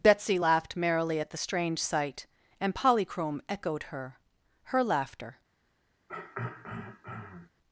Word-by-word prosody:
Betsy 205 -2 +7
laughed 160 0 +3
merrily 165 -2 +2
at 150 - -4
the - - -10
strange 170 -1 -1
sight 145 -4 -1 0.3
and 195 -1 0
Polychrome 180 - +2
echoed 190 -6 -4
her 135 -3 -10 0.5
her 260 -1 +2
laughter. 135 - -2
165 Hz, 100 wpm, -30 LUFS, 150-195 Hz, 0.5 s, Betsy